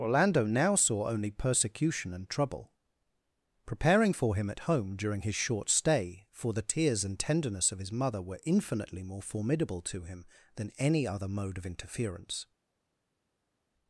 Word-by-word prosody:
Orlando 120 - +4
now 135 - +4
saw 115 - +5
only 105 -2 -2
persecution 125 - +1
and 90 +1 -11
trouble 145 +3 -3 1.0
preparing 195 +4 +4
for 120 -8 0
him 100 0 -2
at 105 - -11
home 115 - 0
during 105 0 -3
his 105 -1 -3
short 110 -4 -1
stay, 100 - +3
for 115 -3 -4
the 110 - -2
tears 150 -10 +1
and 100 -2 -7
tenderness 130 - +2
of - - -10
his 95 +1 -9
mother 120 -4 -2
were 95 0 -11
infinitely 115 - -1
more 95 +1 -10
formidable 110 - -2
to 90 0 -7
him 90 0 -14 0.3
than 105 -2 -7
any 145 0 +2
other 100 -3 -5
mode 100 -1 -6
of 95 - -10
interference. 95 +2 -7
105 Hz, 155 wpm, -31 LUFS, 95-135 Hz, 1.0 s, saw